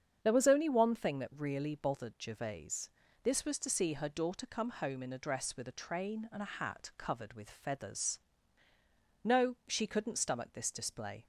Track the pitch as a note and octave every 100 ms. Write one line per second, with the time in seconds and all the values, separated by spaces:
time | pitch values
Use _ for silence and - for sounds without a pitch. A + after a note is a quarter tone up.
0 | _ _ A3 B3 C4+ C#4+ D#4+ A#3+ A#3 A#3
1 | F3 C#3 B2 C#3+ D3 C#3 D3 D3+ C#3 C#3
2 | A#2 - - A2 A2+ F2+ D2 - - _
3 | _ _ A3+ C4+ D4+ C#4+ C#4 - F3 C#3
4 | D3 D3 E3 G3 - - A#3 - D3 C3
5 | B2+ C3 D#3 C3 - - B2 - - E3+
6 | G3 A3 A3 G3+ G3+ - A#2+ - - -
7 | - B2+ G#2+ A2+ G#2 - - C#3 G2 A2+
8 | - - _ _ _ _ _ _ _ _
9 | _ _ G#3+ B3+ B3+ B3 - - A3 G#3
10 | A3 - - B2 - - - - - -
11 | G#2 G2+